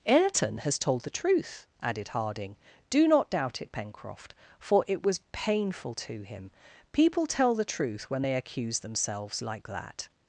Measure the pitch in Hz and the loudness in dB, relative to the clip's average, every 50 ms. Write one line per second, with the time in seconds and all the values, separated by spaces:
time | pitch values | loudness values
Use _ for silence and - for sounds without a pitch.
0 | _ 202 240 311 370 392 - - - 107 107 107 - 147 143 - - 147 131 123 | _ 6 6 6 6 4 2 0 0 0 -2 -2 -2 -2 -2 0 0 0 0 0
1 | - - - - - 359 392 320 - - - - - _ _ _ - 120 110 107 | -2 -8 -8 -2 2 4 2 2 2 -4 -14 -18 -20 _ _ _ -4 -4 -4 -4
2 | 101 - - 120 110 107 104 107 101 98 104 _ _ - - _ _ _ - 285 | -6 -4 -4 -4 -2 -2 -4 -6 -8 -10 -12 _ _ -20 -20 _ _ _ 4 6
3 | 320 320 320 285 - _ - 165 135 123 - - - - - 127 104 104 - - | 6 8 6 6 4 _ 0 0 0 -2 -4 -8 -12 -8 -8 -10 -10 -10 -12 -14
4 | - 107 104 - - - - _ - - - _ - - 208 196 - - 196 - | -14 -14 -14 -14 -18 -20 -20 _ -20 -20 -20 _ 0 6 6 6 6 4 -2 0
5 | - 202 190 - _ _ - - - 214 208 214 208 190 - - - 127 117 - | 2 0 0 0 _ _ -12 -6 -2 0 0 0 0 -2 -4 -6 -8 -8 -8 -8
6 | - - 120 107 101 98 110 95 95 95 _ _ - - - - _ _ - - | -10 -10 -10 -10 -10 -12 -12 -14 -14 -16 _ _ -20 -20 -20 -20 _ _ 2 4
7 | 311 330 330 339 330 - - - 262 247 233 220 214 - - - 156 120 107 107 | 4 4 4 2 -2 0 2 2 4 4 4 2 -2 -4 -2 -2 -2 -2 -2 -6
8 | - - 135 131 139 135 131 131 - - - 131 120 113 113 - - 110 110 - | -6 -4 -2 0 0 0 0 -2 -2 -4 -6 -4 -4 -4 -4 -6 -6 -6 -4 -4
9 | - - 104 101 104 104 - - 120 113 110 104 _ - 101 90 - - - - | -4 -2 -4 -6 -6 -6 -8 -6 -6 -6 -6 -8 _ -8 -8 -8 -8 -8 -12 -14
10 | - - _ _ _ | -14 -14 _ _ _